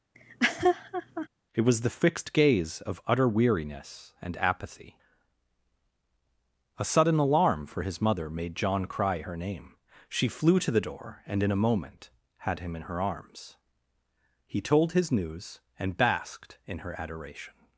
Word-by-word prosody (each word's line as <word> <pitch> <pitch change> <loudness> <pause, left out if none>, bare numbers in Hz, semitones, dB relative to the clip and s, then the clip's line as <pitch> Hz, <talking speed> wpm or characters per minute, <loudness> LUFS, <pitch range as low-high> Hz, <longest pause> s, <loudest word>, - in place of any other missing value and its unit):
It 115 - +1
was 120 -1 +4
the 120 0 0
fixed 170 0 0
gaze 125 - +4
of - - -8
utter 125 +3 +4
weariness 105 - -1
and - - -8
apathy. - - -3 1.8
A - - -2
sudden 160 0 +4
alarm 140 - +3
for 85 - -6
his 90 -2 -6
mother 95 -8 0
made 85 +1 -6
John 95 0 -1
cry 95 -5 -2
her 85 +2 -9
name. 90 0 -8 0.3
She 125 - 0
flew 170 +9 +4
to 180 -3 -1
the 110 - +3
door, - - -8
and 100 0 -2
in 100 - +2
a 100 +2 +1
moment 105 - -2 0.3
had - - -3
him 85 -2 -7
in 80 - -10
her 85 +1 -6
arms. 95 -5 -7 0.9
He 100 - -4
told 155 - +3
his 180 -3 +2
news, 85 -8 -4 0.2
and 95 -2 -4
basked - - 0
in - - -8
her - - -9
adoration. 80 0 -10
100 Hz, 150 wpm, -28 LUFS, 85-125 Hz, 1.8 s, was